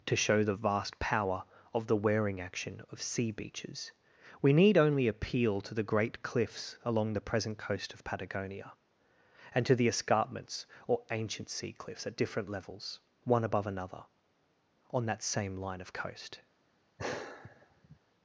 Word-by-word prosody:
To - - +3
show 105 0 +5
the 105 -1 +1
vast 100 -1 -1
power 95 -3 +1 0.3
of 115 -1 -1
the 115 - +5
wearing 105 -2 +2
action 90 +1 -7
of - - -12
sea 115 -3 0
beaches, 105 - -9 0.5
we 140 - +8
need 185 +7 +9
only 145 -5 +6
appeal 110 -1 +1
to 110 - -10
the 110 0 0
great 110 +2 +1
cliffs - - -2
along 110 -2 +1
the 100 - -1
present 110 -1 -1
coast 100 -2 -4
of - - -20
Patagonia, 95 0 -7 0.8
and 125 -2 +4
to 130 - +7
the 120 -1 +4
escarpments 115 - +1 0.2
or - - +1
ancient 110 -2 -4
sea - - -5
cliffs - - -11
at - - -7
different - - -1
levels, - - -8 0.2
one 120 -2 +4
above 105 -2 0
another, 95 -2 -7 0.9
on 125 -2 0
that 110 -1 -3
same 100 -3 -1
line 95 -1 -7
of 90 - -14
coast. - - -8
110 Hz, 150 wpm, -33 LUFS, 100-115 Hz, 0.9 s, need